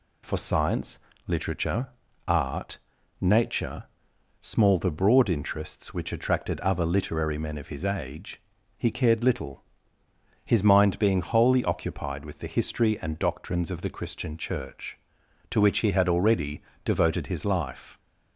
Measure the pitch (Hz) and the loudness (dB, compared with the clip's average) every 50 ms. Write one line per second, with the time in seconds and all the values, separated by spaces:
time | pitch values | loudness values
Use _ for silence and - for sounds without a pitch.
0 | _ _ _ _ _ - 101 90 - - 92 80 76 80 107 123 - - - - | _ _ _ _ _ -4 -2 0 2 2 2 2 2 2 0 0 -2 -4 -8 -8
1 | _ _ _ _ _ - 87 80 - - 78 - - 80 78 107 131 - _ _ | _ _ _ _ _ -2 -2 -2 0 -4 -4 -4 -2 -2 -2 -2 -4 -6 _ _
2 | _ _ _ _ _ - 87 82 69 65 71 90 - - - - _ _ _ _ | _ _ _ _ _ 0 2 2 2 0 -4 -6 -8 -8 -14 -16 _ _ _ _
3 | _ _ _ _ 98 92 101 113 117 - - - 82 65 71 73 - _ _ _ | _ _ _ _ 2 4 4 4 2 0 -4 -6 -4 -6 -6 -10 -12 _ _ _
4 | _ _ _ _ _ _ _ _ - - - - 107 101 98 85 - 92 78 82 | _ _ _ _ _ _ _ _ -8 -2 2 4 4 4 4 4 2 -2 -2 2
5 | 95 104 120 131 117 - 85 73 73 - - 76 78 - - - - - - 90 | 2 4 4 4 4 2 0 -2 -2 -6 -6 -6 -6 -8 -6 -6 -8 -6 -4 -6
6 | 80 - 87 82 - - 90 82 - - 85 - - 95 95 87 85 82 87 98 | -6 -4 -8 -6 0 0 0 0 0 -4 -6 -2 -2 -2 0 0 0 2 2 0
7 | - - 82 78 78 78 76 76 78 76 76 76 71 - 76 69 82 98 101 92 | 0 0 -2 -2 0 -2 -2 -2 -4 -4 -6 -8 -8 -8 -8 -4 -4 -4 -4 -4
8 | 69 65 71 80 98 - - _ _ _ _ _ _ _ _ _ - 113 - - | -6 -8 -10 -12 -12 -14 -16 _ _ _ _ _ _ _ _ _ -2 -2 0 2
9 | 127 117 113 107 117 127 123 - - 69 67 - _ _ _ _ _ _ _ _ | 4 4 4 4 4 2 2 0 -4 -8 -10 -14 _ _ _ _ _ _ _ _
10 | _ _ _ _ _ _ _ _ _ - 117 104 90 104 98 101 104 101 - - | _ _ _ _ _ _ _ _ _ 0 0 4 6 6 6 8 6 4 2 2
11 | 107 98 95 92 87 - - 113 120 127 127 127 - - 87 - - 87 - - | 0 2 2 0 0 0 2 2 4 4 4 2 2 0 -4 -2 -6 -8 -6 -6
12 | - 71 69 69 71 76 73 - 90 82 - 117 107 - - - 117 110 107 - | -6 -6 -6 -6 -8 -12 -10 -8 -10 -2 -2 0 0 0 0 2 2 2 2 0
13 | - 80 80 78 95 87 - - - - 90 87 87 82 90 80 90 92 - - | -2 -6 -4 0 0 -2 -2 -2 -8 -4 -2 -2 -2 -2 -4 -4 -4 -6 -6 -6
14 | 87 82 - - - 82 78 78 - - 92 76 67 65 - - - - - _ | -6 -6 -6 -6 -6 -6 -6 -8 -6 -6 -4 -6 -6 -8 -12 -12 -12 -12 -12 _
15 | _ _ _ _ _ _ _ _ _ _ - - 101 104 - - - 104 87 98 | _ _ _ _ _ _ _ _ _ _ 2 4 4 4 4 2 0 2 2 2
16 | 90 90 85 87 92 110 113 90 76 71 73 - _ - _ _ _ 117 98 85 | 2 2 2 2 4 2 2 2 -2 -6 -6 -10 _ -20 _ _ _ -2 2 2
17 | 87 82 80 90 73 - 90 78 - 101 95 90 73 65 - - - - - _ | 2 2 2 -2 -4 -4 -6 -4 -2 0 0 0 -2 -4 -8 -14 -18 -20 -20 _
18 | _ _ _ _ _ _ _ | _ _ _ _ _ _ _